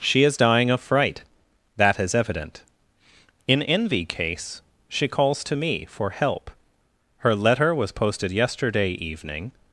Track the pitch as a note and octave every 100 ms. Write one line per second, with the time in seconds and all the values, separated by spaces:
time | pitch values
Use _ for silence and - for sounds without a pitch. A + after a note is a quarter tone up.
0 | - C3 C#3+ C#3 A#2 A#2 B2 B2+ - C3+
1 | B2+ - - _ _ _ _ - G2+ G2+
2 | F#2 A#2+ A2+ D#2+ D2+ - _ _ _ _
3 | _ _ _ _ - C3+ C#3+ F3+ A3+ A#2
4 | E2 - E2 E2 - - _ _ _ -
5 | C#3+ - C#3 C#3+ - C#3+ E3 G2 - -
6 | G2+ - C#3+ F2 - - _ _ _ _
7 | _ _ B2 G#2 A2 B2 D3+ D#3+ G2+ -
8 | G#2+ - G2 F#2+ A#2+ - B2+ G#2 G2 F2
9 | E2 D#2 D2+ D2 A2 _ _